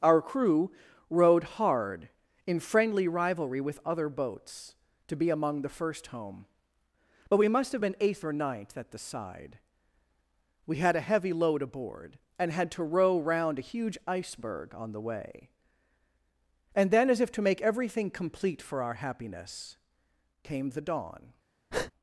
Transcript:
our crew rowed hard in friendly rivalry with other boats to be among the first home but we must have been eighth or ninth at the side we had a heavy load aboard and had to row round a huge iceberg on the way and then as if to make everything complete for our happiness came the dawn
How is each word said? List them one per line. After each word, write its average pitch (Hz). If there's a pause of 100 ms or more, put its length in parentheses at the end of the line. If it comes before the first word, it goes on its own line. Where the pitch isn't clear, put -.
our 160
crew 190 (380)
rowed 170
hard 113 (380)
in 175
friendly 214
rivalry 165
with 143
other 160
boats - (320)
to -
be 156
among 151
the 139
first 160
home 98 (840)
but 208
we 208
must 254
have 233
been 196
eighth 202
or 156
ninth 135
at 120
the 110
side 90 (1080)
we 156
had 170
a 147
heavy 190
load 160
aboard 123 (200)
and 175
had 170
to 180
row 180
round 160
a 131
huge 226 (100)
iceberg 113
on 110
the 107
way - (1300)
and 196
then 240
as 240
if 240
to -
make 196
everything 214
complete 175
for 135
our 120
happiness 113 (680)
came 139
the 135
dawn 135 (680)